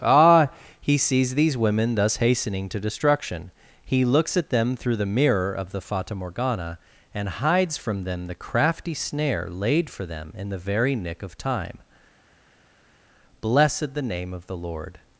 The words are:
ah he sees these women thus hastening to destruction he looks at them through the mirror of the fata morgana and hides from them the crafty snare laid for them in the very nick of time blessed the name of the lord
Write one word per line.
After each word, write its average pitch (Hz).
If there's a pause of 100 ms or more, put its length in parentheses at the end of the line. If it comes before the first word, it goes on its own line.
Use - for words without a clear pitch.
ah 156 (320)
he 143
sees 131
these 151
women 110
thus 104
hastening 117
to 107
destruction 104 (340)
he 131
looks 131
at 170
them 123
through 120
the 104
mirror 101
of 95
the 98
fata 98
morgana 92 (340)
and 101
hides 156
from 98
them 90
the 90
crafty 156
snare 131
laid 123
for 92
them 78
in 98
the 98
very 104
nick 85
of 95
time 110 (1600)
blessed 139
the 143
name 90
of 90
the 92
lord 82 (200)